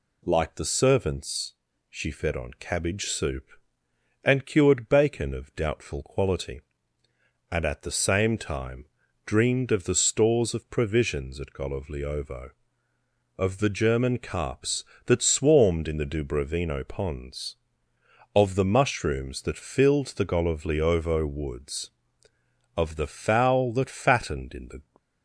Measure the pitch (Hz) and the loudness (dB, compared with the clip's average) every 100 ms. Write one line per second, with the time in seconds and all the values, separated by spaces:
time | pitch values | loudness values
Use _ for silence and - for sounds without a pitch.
0 | _ _ 87 82 80 - 78 - 131 135 | _ _ 0 0 0 -6 -6 2 4 4
1 | 78 69 - - - _ _ _ _ - | 0 -6 -8 -10 -10 _ _ _ _ -8
2 | 80 - 78 67 62 - - 87 82 98 | -8 -4 -4 -4 -10 -14 -6 -4 -4 -6
3 | - - 76 65 _ - _ _ _ _ | -6 -4 -4 -4 _ -20 _ _ _ _
4 | _ _ - 135 - 151 143 131 110 143 | _ _ 0 0 2 4 6 4 4 4
5 | 147 - 69 67 65 - 78 - - 73 | 4 0 -6 -6 -10 -4 -4 -4 -8 -10
6 | - - 98 87 - 62 _ _ _ _ | -6 0 0 0 -4 -12 _ _ _ _
7 | _ _ _ _ _ 85 78 71 - - | _ _ _ _ _ -2 -2 -4 -6 -2
8 | - 98 110 113 - 69 64 64 - _ | 2 2 2 0 -4 -8 -8 -12 -18 _
9 | _ _ - 104 123 127 127 104 - 90 | _ _ 0 2 4 0 0 -2 0 0
10 | - - 110 117 117 117 _ - 110 113 | 0 2 2 4 0 -4 _ -4 2 2
11 | 113 71 65 65 67 - 69 69 67 73 | 2 -2 -8 -12 -12 -8 -6 -6 -6 -6
12 | 71 73 67 64 62 _ _ _ _ _ | -4 -4 -6 -10 -14 _ _ _ _ _
13 | _ _ _ - 95 95 107 95 110 117 | _ _ _ -4 -4 0 -2 2 2 2
14 | 127 123 - 95 69 - - - - - | 0 -2 -4 -4 -4 -6 -8 -8 -10 -18
15 | - 127 - - 139 156 104 82 78 76 | 0 2 4 2 6 8 6 2 -2 -4
16 | 73 78 71 76 71 85 85 69 65 - | -4 -4 -2 -2 -2 -2 -2 -4 -6 -6
17 | 98 67 64 - - - _ _ _ _ | -6 -6 -12 -12 -14 -14 _ _ _ _
18 | _ _ _ 104 101 92 92 117 139 - | _ _ _ 4 4 4 4 4 2 0
19 | 82 67 67 - - - - - 139 143 | -2 -2 -6 -6 -6 -8 -6 4 4 4
20 | 131 - 92 87 85 78 82 76 78 85 | -2 -6 0 2 0 -2 -2 0 2 2
21 | 82 80 78 71 71 60 69 - - _ | 2 0 0 -4 -6 -8 -12 -12 -12 _
22 | _ _ _ _ _ _ _ - 80 78 | _ _ _ _ _ _ _ -4 -2 -2
23 | 76 - - 110 127 131 127 117 131 - | -6 -4 0 2 4 2 0 -2 -4 -2
24 | - 123 - 69 62 64 62 65 _ _ | 2 2 0 -8 -8 -14 -14 -16 _ _
25 | _ _ | _ _